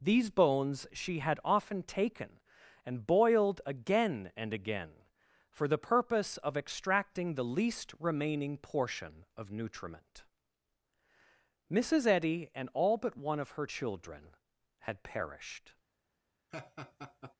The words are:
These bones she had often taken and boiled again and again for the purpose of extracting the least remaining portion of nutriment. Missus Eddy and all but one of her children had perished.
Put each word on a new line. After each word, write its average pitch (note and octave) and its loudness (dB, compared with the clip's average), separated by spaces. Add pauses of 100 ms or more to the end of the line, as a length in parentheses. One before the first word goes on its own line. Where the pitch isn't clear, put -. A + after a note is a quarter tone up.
These G#3+ 4
bones C#3 4
she - -6
had D3 0
often G3 2
taken - -4 (440)
and B2 -6
boiled G3+ 6
again C#3 0
and A2 -4
again G2 -4 (580)
for D3 -2
the D3 4
purpose A#3 0
of C#3+ -2
extracting F3+ -2
the B2+ 0
least F#3+ -2
remaining D3 -2
portion F#2 -4 (120)
of G#2 -10
nutriment. G2+ -10 (1400)
Missus B3 2
Eddy E3 2
and C3 -6
all F#3+ 2
but A3+ -6
one D3 -4
of C#3 -8
her D3 -6
children E2+ -8 (460)
had - -8
perished. - -10 (1700)